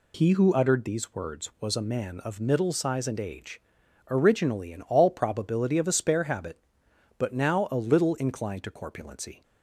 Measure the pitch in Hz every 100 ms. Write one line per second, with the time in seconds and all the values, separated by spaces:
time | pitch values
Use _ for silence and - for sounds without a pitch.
0 | _ - 160 190 190 131 131 131 113 110
1 | - 104 85 73 - _ 107 110 104 120
2 | 95 90 113 101 113 147 185 - 135 131
3 | 127 110 98 65 - - _ _ _ _
4 | - 131 131 226 151 104 85 85 - 127
5 | 180 - 110 110 101 113 123 160 165 -
6 | - 160 151 113 85 - _ _ _ _
7 | _ _ 135 127 143 180 214 131 110 160
8 | 165 165 135 - 110 95 98 - 82 -
9 | - - - - _ _